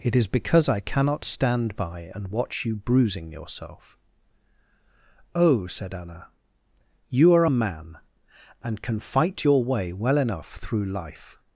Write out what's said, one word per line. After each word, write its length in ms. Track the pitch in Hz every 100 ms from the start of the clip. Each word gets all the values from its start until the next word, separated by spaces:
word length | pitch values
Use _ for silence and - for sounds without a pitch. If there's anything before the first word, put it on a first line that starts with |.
"It 140 | 123
is 120 | 123 113
because 400 | 127 - 170 151
I 120 | 104
cannot 440 | - 139 139 147
stand 520 | - - 127 120 113
by 360 | - 85 87 85
and 140 | 101 98
watch 360 | 107 - -
you 100 | 117
bruising 560 | 107 - 127 117 95 82
yourself." 680 | 76 76 - 80 80 - _ _ _ _ _ _ _ _ _ _ _ _ _ -
"Oh," 320 | 175 170 117 90
said 260 | - 95
Anna, 360 | 92 87 82 - _ _ _ _ _ _ _ _
"you 260 | 127 170
are 120 | 170
a 60 | 165
man, 500 | 127 107 80 80 82 _ _ _ - - _
and 200 | 120 107
can 180 | - 110
fight 440 | - 135 170 -
your 220 | 143 139
way 280 | 120 123 90
well 260 | 92 117 147
enough 380 | 127 87 - -
through 280 | - 110
life. 540 | 98 95 80 - - - _